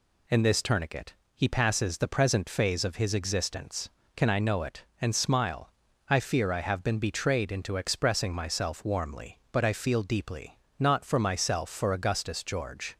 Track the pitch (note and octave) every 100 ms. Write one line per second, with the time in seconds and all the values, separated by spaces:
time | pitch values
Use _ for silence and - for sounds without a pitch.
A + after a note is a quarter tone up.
0 | _ _ _ A#2+ A2 G#2 - G#2 E2 C3
1 | - - _ _ C3 C3 A2+ - G2 E2+
2 | - - C3+ A2 F2 - G2+ F2+ G2 -
3 | A2 G#2 F#2+ G2 - - F2+ - - _
4 | _ - A#2+ G2+ G#2+ G2 D#2 - - _
5 | A#2+ - - C3 G#2+ D2 - _ _ _
6 | - C#3 - C#3 G2 F2 F#2 F#2+ A#2+ A2
7 | G#2+ - C#3 C3 G2+ G2 F#2 F#2+ - -
8 | B2+ A2 F#2+ F2 D#2+ - F2 D#2 G#2+ G2
9 | D2+ B1 - - _ B2+ A2+ G#2 B2+ A#2+
10 | G2 G#2+ - - - - _ _ C#3 C3+
11 | - C3+ G2+ F#2 - F2+ F2+ - G#2+ F#2+
12 | G#2 G2 - E2 - F#2 - - -